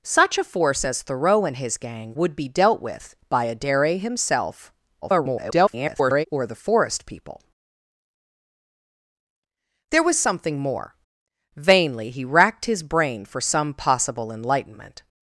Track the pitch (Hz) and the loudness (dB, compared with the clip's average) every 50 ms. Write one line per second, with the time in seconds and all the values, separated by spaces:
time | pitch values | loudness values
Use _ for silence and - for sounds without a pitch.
0 | _ - - 320 359 370 - 403 359 - - 190 165 143 135 - - 135 123 - | _ 0 2 2 4 4 2 -4 -4 -4 0 2 2 2 2 0 -2 -4 -4 -6
1 | - - 139 127 147 180 208 220 196 156 127 127 135 117 - - - 120 117 113 | -6 -6 -4 0 2 4 4 4 2 0 -4 -4 -6 -6 -6 -6 -8 -12 -10 -12
2 | 110 113 113 143 175 175 147 165 147 127 127 180 185 220 220 - - 113 - - | -12 -10 -4 -2 -2 -2 -2 -6 -8 -4 2 4 4 4 4 2 -4 -10 -10 -10
3 | - - - _ _ _ 127 123 120 117 117 110 139 139 139 139 147 156 175 190 | -14 -20 -20 _ _ _ 0 0 0 -2 -4 -4 -2 0 2 2 2 2 0 -2
4 | 185 233 247 240 - - 147 123 98 80 - - - - _ _ _ _ _ _ | -4 -6 -4 -4 -2 0 0 0 0 -4 -8 -12 -20 -20 _ _ _ _ _ _
5 | - 185 190 165 139 135 127 113 - 110 - 165 185 208 - 120 139 151 - - | -2 0 0 0 2 0 -4 -4 -6 -2 2 4 4 2 2 -4 -6 -6 -2 0
6 | 139 131 131 143 156 _ 156 139 123 107 113 - - - 220 226 160 113 - - | 2 2 2 2 0 _ -4 -4 -4 -6 -8 -10 -4 0 2 2 2 0 -4 -10
7 | - - 110 78 _ - - - _ _ _ _ _ _ _ _ _ _ _ _ | -10 -12 -16 -16 _ -18 -18 -18 _ _ _ _ _ _ _ _ _ _ _ _
8 | _ _ _ _ _ _ _ _ _ _ _ _ _ _ _ _ _ _ _ _ | _ _ _ _ _ _ _ _ _ _ _ _ _ _ _ _ _ _ _ _
9 | _ _ _ _ _ _ _ _ _ _ _ _ _ _ _ _ _ _ - 320 | _ _ _ _ _ _ _ _ _ _ _ _ _ _ _ _ _ _ 2 2
10 | 320 349 339 - - 247 190 170 - 165 147 139 139 139 123 80 - - _ _ | 4 4 2 2 0 0 -2 -2 -4 -4 -4 -2 -2 -2 -4 -4 -8 -12 _ _
11 | _ _ _ _ _ _ _ _ _ _ _ 147 147 190 190 185 170 147 127 113 | _ _ _ _ _ _ _ _ _ _ _ -2 4 6 6 6 6 2 -2 -6
12 | 110 117 123 139 127 127 143 165 185 214 - _ - 233 226 180 160 143 160 165 | -8 -8 -8 -10 -6 4 6 6 6 6 4 _ -4 -4 -4 -4 -4 0 2 2
13 | 160 139 120 104 98 - - 131 - - - 156 151 147 139 - - 147 131 123 | 2 2 -2 -8 -12 -10 -8 -6 -4 -2 0 0 0 -2 -6 -2 2 2 2 2
14 | - - 123 120 113 110 113 110 113 120 139 139 - - 110 104 - - _ - | 0 -6 -4 -6 -8 -8 -8 -8 -2 0 0 0 -2 -6 -16 -20 -20 -20 _ -20
15 | _ _ _ _ | _ _ _ _